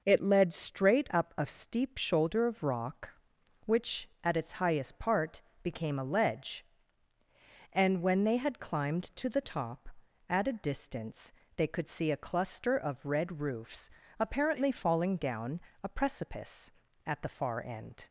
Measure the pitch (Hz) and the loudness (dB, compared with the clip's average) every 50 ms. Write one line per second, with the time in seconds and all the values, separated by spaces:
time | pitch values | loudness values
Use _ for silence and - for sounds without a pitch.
0 | _ 202 202 - - 196 196 196 196 175 - - - - - - 190 190 226 277 | _ 6 4 6 6 4 6 6 6 4 2 -6 -8 -8 -2 4 6 6 6 6
1 | 277 - - 170 170 - - - - - - - - _ - 233 262 - - - | 2 2 2 0 0 0 -4 -4 -4 -4 -4 -10 -10 _ -2 -2 -2 -2 -4 -6
2 | - - 180 156 156 165 - 220 233 240 220 - - 143 127 117 117 131 - _ | -2 2 4 4 4 2 2 2 0 0 0 -2 -2 -2 0 0 -4 -6 -8 _
3 | - - - _ _ _ _ _ _ _ _ _ - - 220 247 240 - - - | -18 -18 -18 _ _ _ _ _ _ _ _ _ 0 2 2 2 2 0 -6 -6
4 | - - _ _ - 175 160 165 151 - - - 185 175 165 147 131 - - _ | -6 -12 _ _ -2 0 0 0 -2 -2 -4 0 2 2 4 2 0 -4 -10 _
5 | - 220 226 180 156 165 - - _ _ _ - - 175 - - 160 151 143 139 | 0 2 2 2 2 -2 -6 -16 _ _ _ -8 -8 -6 -4 -2 -2 -2 -2 -2
6 | 131 131 160 214 220 143 110 131 - - - - - _ _ _ _ _ _ _ | -2 0 2 4 4 2 2 -2 -8 -10 -10 -10 -14 _ _ _ _ _ _ _
7 | _ _ _ _ _ _ _ _ - - - - - - - 190 190 190 190 175 | _ _ _ _ _ _ _ _ -20 -20 -20 -20 -20 -4 2 4 4 4 4 2
8 | 165 185 185 190 202 214 233 247 254 294 247 - - - - 151 143 143 156 175 | 2 2 4 4 4 4 2 2 0 -2 -4 -4 -8 -4 -2 -2 0 0 -2 -2
9 | 180 - _ - - 254 - 277 - - - 151 123 113 127 - _ - - - | -4 -6 _ -4 -4 0 0 0 -2 -2 -6 -6 -6 -6 -8 -12 _ -14 -14 -14
10 | - _ _ _ _ - 180 190 202 208 233 214 - 143 139 - - - - 117 | -20 _ _ _ _ -2 0 0 0 0 -4 -2 -4 -4 -4 -4 -8 -8 -8 -8
11 | 110 110 - - - - - - _ _ _ - 160 151 - - 151 - - - | -8 -8 -10 -12 -16 -16 -18 -20 _ _ _ -2 -2 0 0 -6 -6 -6 -4 -2
12 | 165 156 147 - - - - 175 190 - - - - 240 262 - - 151 135 - | 0 0 0 -2 -4 -2 -2 -2 -2 -2 -6 -4 0 0 0 2 0 -2 -6 -4
13 | - 143 147 147 175 175 180 147 147 143 127 113 113 - - - - - - - | -4 0 0 0 0 -2 -4 -4 -2 -2 -2 -4 -8 -10 -12 -14 -14 -14 -18 -20
14 | - - - - 226 - - 262 294 311 311 - 269 277 247 - - 175 165 165 | -20 -20 -4 -4 -2 -2 0 0 2 2 2 2 2 0 0 0 2 2 2 4
15 | 170 190 196 175 - 135 117 110 113 120 151 175 - - _ - - 196 - - | 2 0 0 0 -2 -2 -2 -2 -4 -4 -6 -6 -8 -14 _ -12 -12 -6 -2 0
16 | 269 269 - - - _ - - - - - - - - _ _ _ _ - _ | 0 0 0 -4 -6 _ -8 -10 -10 -8 -8 -8 -10 -10 _ _ _ _ -20 _
17 | _ 160 147 - - - - - 151 123 113 117 - - 117 110 113 113 113 - | _ -6 -6 -6 -6 -10 -6 -4 -2 -2 -2 -4 -4 -6 -10 -10 -10 -14 -14 -16
18 | - - | -18 -18